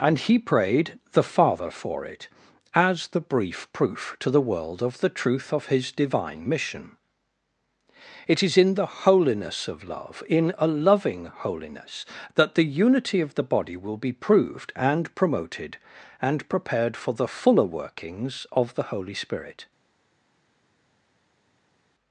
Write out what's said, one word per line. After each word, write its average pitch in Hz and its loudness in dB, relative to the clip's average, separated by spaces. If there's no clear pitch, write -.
And 151 4
He 233 4
prayed 127 0
the 160 4
Father 95 2
for 73 -8
it - -14
as 180 2
the 175 -2
brief 110 -2
proof - -4
to 135 0
the 143 8
world 90 -2
of 123 -2
the 185 0
truth - -2
of 147 -4
His 131 0
Divine 87 -2
mission. - -6
It - 2
is 190 2
in 190 6
the 190 -2
holiness 135 2
of 80 -10
love, 80 -12
in 165 2
a 156 0
loving 151 2
holiness, 80 -10
that 156 2
the 165 4
unity 208 2
of 151 -4
the 139 -2
body 95 -2
will 101 -8
be 123 -4
proved - 2
and 147 0
promoted, 95 -2
and 139 -2
prepared 120 -2
for - -6
the 117 -2
fuller 190 4
workings 85 -8
of 123 0
the - -4
Holy 98 -8
Spirit. - -10